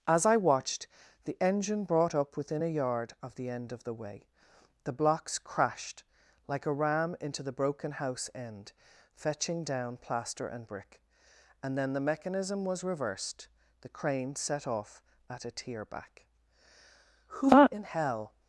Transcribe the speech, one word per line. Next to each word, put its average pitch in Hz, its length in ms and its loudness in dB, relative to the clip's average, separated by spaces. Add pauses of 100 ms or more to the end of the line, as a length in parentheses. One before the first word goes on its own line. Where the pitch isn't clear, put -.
As 165 180 6
I 220 100 8
watched, 156 520 2 (380)
the 147 160 -4
engine 202 420 2
brought 170 320 4
up 143 200 0
within 151 280 -2
a 165 100 0
yard 123 500 -2
of 127 140 -12
the 123 140 -6
end 120 240 -8
of 113 100 -14
the 120 80 -6
way, 107 360 -12 (560)
the 139 100 -4
blocks 156 440 2
crashed - 680 -2 (440)
like 139 180 -4
a 151 60 0
ram 151 480 0
into 143 220 -8
the 135 100 -6
broken 143 400 -2
house 135 420 -6
end, 113 380 -12 (420)
fetching 165 480 -4
down 127 360 -4
plaster 117 500 -4
and 117 180 -10
brick, - 360 -12 (600)
and 135 160 -4
then 135 140 0
the 139 80 0
mechanism 190 640 -2
was 185 180 -4
reversed. 143 680 -6 (320)
The - 80 -14
crane 139 460 -4
set - 300 -4
off 110 360 -4 (260)
at 123 180 -12
a 120 60 -8
tear 113 320 -8
back. - 420 -14 (1000)
"Who - 240 4 (180)
in 208 140 -6
Hell 123 500 -2 (140)